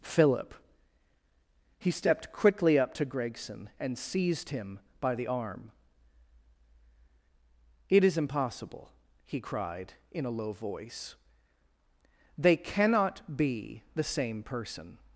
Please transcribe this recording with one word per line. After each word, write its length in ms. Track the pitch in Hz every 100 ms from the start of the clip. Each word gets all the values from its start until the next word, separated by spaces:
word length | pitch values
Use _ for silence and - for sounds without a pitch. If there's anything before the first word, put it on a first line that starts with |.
Philip. 540 | - - 151 117 - - _ _ _ _ _ _ _ _ _ _ _ _
He 140 | 180
stepped 400 | - - 156 -
quickly 460 | - 208 196 165 147
up 180 | 127
to 120 | -
Gregson 640 | 139 131 120 117 - 107 104 -
and 180 | 135 120
seized 520 | - 190 175 160 -
him 300 | 135 98 98 _ _
by 140 | 131
the 120 | 120 120
arm. 440 | 127 110 92 110 _ _ _ _ _ - - _ _ _ - - _ - _ _ _ _ _ _ _ _
"It 140 | 196
is 140 | 190 160
impossible!" 760 | 147 143 127 - - - - _ _ _
he 160 | _ 139
cried, 540 | - 120 90 87 92 - _
in 140 | 175
a 120 | 131 113
low 160 | 107
voice. 640 | 98 110 87 113 - - - _ _ _ _ _ _ _ _ _ _ _ -
"They 200 | 170 165
cannot 800 | - - 214 226 190 - - 139
be 460 | 147 117 110 110 -
the 100 | -
same 380 | 151 - 120 110
person. 560 | 107 127 107 - 85 - -